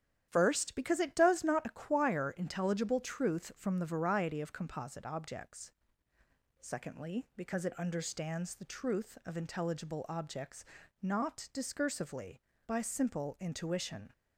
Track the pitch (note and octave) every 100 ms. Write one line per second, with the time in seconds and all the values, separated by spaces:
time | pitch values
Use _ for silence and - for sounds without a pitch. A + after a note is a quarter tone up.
0 | _ _ _ F3 F#3+ D4 - - C4 E4
1 | D#4 - E4+ F4 D#4 D#4 - - - D4
2 | D4 D#3+ C#3 - E3+ - F#3+ G3+ A3 B3+
3 | B3 - B3 D#3+ - - G3 F#3 E3 D#3+
4 | E3+ G3+ E3 D3+ D3+ - E3 - B2 -
5 | B2 D#3+ D#3+ A#2 - - - _ _ _
6 | _ _ _ _ _ _ - B2 - -
7 | D#3 G3+ - - F3 F#3+ E3+ - F3 E3+
8 | D#3+ - D#3 E3 F3+ - F3+ - C4 G3+
9 | A3+ - - E3 E3 - E3+ D#3+ D#3 D#3
10 | - E3 D#3 C3+ C#3 - - - - _
11 | F#3 G3+ C#4+ - - - B3+ - C#4+ -
12 | D#3 C3 F#2+ - _ _ - A3+ A#3 -
13 | C4 D#3+ C#3+ - F3+ D#3 E3 F3+ - A2+
14 | A2 _ _